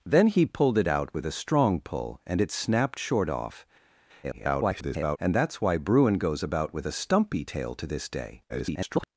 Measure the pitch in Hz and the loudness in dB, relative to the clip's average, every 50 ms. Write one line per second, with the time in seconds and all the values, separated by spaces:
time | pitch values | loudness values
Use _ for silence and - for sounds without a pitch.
0 | _ 87 127 170 208 226 208 185 165 - - - 147 135 110 107 95 82 73 73 | _ 4 6 6 6 6 6 4 4 4 4 2 2 4 4 2 2 2 2 0
1 | 71 - - 80 69 78 76 - - - 156 147 135 107 92 78 - - - 65 | -2 -2 -4 -4 -4 -4 -6 -6 -4 0 2 4 4 4 2 0 -2 -6 -6 -6
2 | 58 57 60 - _ - 90 90 104 - - - - - 110 117 131 135 - - | -6 -6 -10 -12 _ -2 0 0 0 0 -2 -6 -2 0 2 2 2 0 -4 -8
3 | - - 139 107 92 78 71 60 57 57 - - - _ _ _ _ _ _ _ | -4 -2 0 0 0 0 -2 -4 -6 -8 -10 -14 -20 _ _ _ _ _ _ _
4 | _ _ - - - 67 - - - 69 71 69 110 98 92 - - 71 65 - | _ _ -20 -10 -8 -8 -8 -4 -2 0 0 2 2 0 -2 -2 -6 -4 -2 -2
5 | 78 76 76 - - 92 87 113 147 160 - - 113 95 85 82 71 82 113 139 | -2 -2 -2 0 0 2 2 2 0 0 -2 -2 0 0 0 0 0 2 4 4
6 | 139 117 101 92 92 82 76 76 95 78 85 78 78 - - 78 76 78 - - | 6 4 2 2 0 -2 -2 -2 -4 -2 -2 -2 -2 -2 -4 -6 -6 -6 -6 -6
7 | - _ 190 208 214 208 - 82 71 - - 73 64 60 64 - - 78 76 69 | -2 _ 2 2 2 0 -2 -6 -6 -4 -6 -6 -6 -6 -6 -8 -6 -6 -6 -6
8 | - - - 69 60 52 57 - _ _ 60 65 - - - - 95 - - - | -6 -8 -8 -8 -8 -8 -14 -18 _ _ -8 -6 -4 -6 -4 -6 -6 -4 -4 -4
9 | - _ _ | -4 _ _